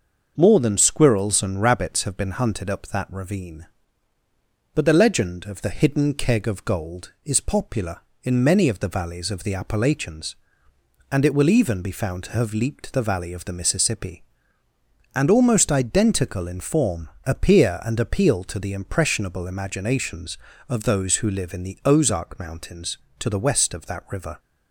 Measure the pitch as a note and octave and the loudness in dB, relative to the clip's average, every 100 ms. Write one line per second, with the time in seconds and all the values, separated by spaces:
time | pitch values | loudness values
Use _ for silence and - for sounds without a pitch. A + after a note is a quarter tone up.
0 | _ _ _ - F3+ G#3 A#2 G2+ - - | _ _ _ 4 6 8 4 2 0 6
1 | D3+ G2+ G2+ - G2+ G2 A2+ A#2+ F#2 - | 6 6 0 0 -2 0 2 2 0 -4
2 | G#2 F2+ G2 F#2 A#2+ G2+ G2 G2 - G2+ | -6 -4 -6 -2 -2 -2 -6 -6 -4 -6
3 | - F#2+ F#2 G2+ F2+ D#2 E2+ _ _ _ | -6 -10 -8 -8 -10 -16 -18 _ _ _
4 | _ _ _ _ _ _ _ - D3+ D#3+ | _ _ _ _ _ _ _ 0 4 6
5 | A3+ - F#2 F2+ G2+ F#2+ G2+ - D3+ C#3+ | 4 2 -4 -6 -10 -6 -6 2 2 2
6 | D3 C#3 - A2+ A2+ G2 - F#2 D#2+ F2 | 0 0 0 0 0 -6 -4 -4 -4 -12
7 | - _ - C3+ - G#3 - - F2+ - | -16 _ -4 -2 0 -2 -2 -6 -6 -10
8 | _ _ C3 B2 C3 G3 D#3+ G2 F#2 G2+ | _ _ -2 2 4 4 4 0 -4 -4
9 | E2+ F2 E2+ F#2+ G#2+ F#2 - A2 B2 D3+ | -6 -8 -8 -6 -4 -6 -4 0 0 -2
10 | - D#2+ - - _ _ _ _ _ _ | -6 -10 -14 -14 _ _ _ _ _ _
11 | _ C3+ C#3+ C#3+ D3 A3+ A3 F#2+ F#2+ - | _ 2 2 4 4 4 2 -2 -4 -4
12 | G#2 F2+ - A2 A2+ G#2+ B2+ - - C#3 | -6 -6 -4 -2 -2 -2 -4 -6 -6 -4
13 | A2 F#2+ F2 F2 - F2 F2+ F#2+ - A2 | -2 -2 -4 -10 -8 -4 -4 0 -2 -2
14 | F2+ E2 - _ _ _ _ _ _ _ | -8 -12 -20 _ _ _ _ _ _ _
15 | _ C3 C#3+ A3+ B3 A3 - C#3 B2 F#3 | _ -2 4 6 6 4 4 2 2 2
16 | A3+ - B2+ G2+ F2 F2+ - D#3+ A2+ E2+ | 4 2 -2 -4 -6 -8 -4 -2 0 -4
17 | E2 - - B2+ - G3 A2 F2 A2+ A#2 | -10 -8 -4 0 6 6 6 0 -4 -2
18 | A#2 - F#3+ F#2+ F#2+ G#2 G2 G2 F#2+ - | -2 2 2 2 -4 -8 -6 -8 -4 0
19 | D#3 - G2 F#2 F2+ F#2+ G2 F#2+ G2 C3 | 0 -2 -4 -6 -8 -6 -6 -6 -2 -2
20 | - E2 E2 - - - - A#2+ B2 G2+ | -2 -10 -12 -14 -16 -20 -6 -2 0 0
21 | F#2+ - G#2+ G2 F2 F#2 F#2 F#2+ C#3 D3+ | 0 -2 -2 -4 -6 -8 -10 -2 4 4
22 | C#3+ F2+ E2 - E2 D#2+ - E2+ F2 - | 4 -2 -6 -12 -10 -10 -14 -12 -10 -12
23 | _ _ A2+ G2+ B2 - - F2 - F2 | _ _ -4 -2 0 0 -2 -4 -10 -12
24 | - F#2+ D#2+ D2+ _ _ _ | -10 -10 -10 -14 _ _ _